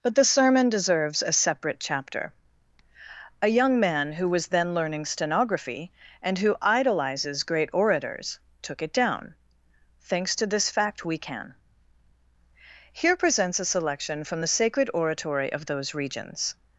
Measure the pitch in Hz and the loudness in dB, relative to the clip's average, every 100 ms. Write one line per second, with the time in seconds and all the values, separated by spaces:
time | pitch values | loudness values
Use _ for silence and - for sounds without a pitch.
0 | 240 233 269 277 262 262 254 214 185 165 | 4 4 6 6 6 6 4 2 2 2
1 | 151 151 175 - 175 147 156 - - 143 | 2 -2 0 2 2 0 -4 -4 -4 -4
2 | 139 - - _ _ _ _ _ _ - | -4 -8 -8 _ _ _ _ _ _ -20
3 | - - - _ 214 226 262 247 190 151 | -20 -18 -20 _ 2 4 4 4 4 2
4 | 143 156 180 175 - 175 175 170 160 151 | -2 -2 0 0 2 0 2 0 -2 -4
5 | 151 - 156 165 240 175 - 120 170 _ | -6 -4 0 2 2 -2 -4 -10 -12 _
6 | - - 185 185 214 - 302 247 262 185 | -20 -8 -4 0 0 2 2 2 2 0
7 | 135 135 143 143 - 165 151 175 214 156 | 0 -4 -6 -6 -2 -2 0 2 2 2
8 | 123 - - - _ _ - 147 160 - | -2 -10 -12 -12 _ _ -12 -8 -2 0
9 | 240 127 - - _ _ _ _ _ _ | 0 -2 -8 -20 _ _ _ _ _ _
10 | - 180 185 - 214 208 - - 208 - | -4 -2 -2 -2 -2 0 0 0 -2 -4
11 | 170 160 - 117 - - _ _ _ _ | -6 -6 -6 -10 -12 -20 _ _ _ _
12 | _ _ _ _ _ _ - - - - | _ _ _ _ _ _ -20 -20 -20 0
13 | 330 359 349 226 180 180 180 185 160 143 | 0 4 2 2 0 0 -2 0 0 -4
14 | - 151 151 165 160 - 226 - - 170 | -6 -6 -4 -4 -2 2 2 2 0 0
15 | 160 156 160 143 135 147 156 143 139 151 | 0 -2 -2 -2 -2 -4 -4 -4 -4 -6
16 | 139 113 - - - - _ | -6 -6 -10 -6 -6 -8 _